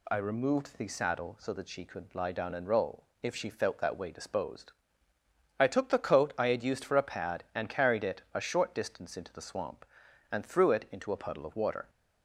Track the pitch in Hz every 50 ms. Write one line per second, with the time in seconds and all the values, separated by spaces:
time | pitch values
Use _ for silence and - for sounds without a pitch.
0 | _ - 107 104 98 104 110 117 127 139 143 143 139 - - - 117 95 - -
1 | 113 87 85 - 85 85 - _ - - 98 95 90 - - - 87 - - 95
2 | 87 - - 92 90 90 90 101 92 90 87 87 90 92 110 113 90 69 - -
3 | _ _ _ _ - 120 - - - 107 - - 107 98 - - - 82 - 87
4 | 95 85 - - - - - 104 90 71 58 - - - _ _ _ _ _ _
5 | _ _ _ _ _ _ _ _ _ _ _ - - - - 254 262 - 277 247
6 | - - 175 135 147 151 - - 123 123 123 120 123 131 135 - - - 143 139
7 | 139 - - 107 85 87 87 82 - _ _ 113 110 101 - - 139 127 117 107
8 | 104 95 90 - - _ _ 101 - - - 175 - - - - 107 - - -
9 | 92 87 - 92 85 - - 82 - - - 95 85 64 57 _ - _ - -
10 | - - - _ _ _ 104 107 101 - - 175 190 160 113 110 - - - 95
11 | - 107 98 - - - 73 73 73 78 - - - 92 - - - _ _ _
12 | _ _ _ _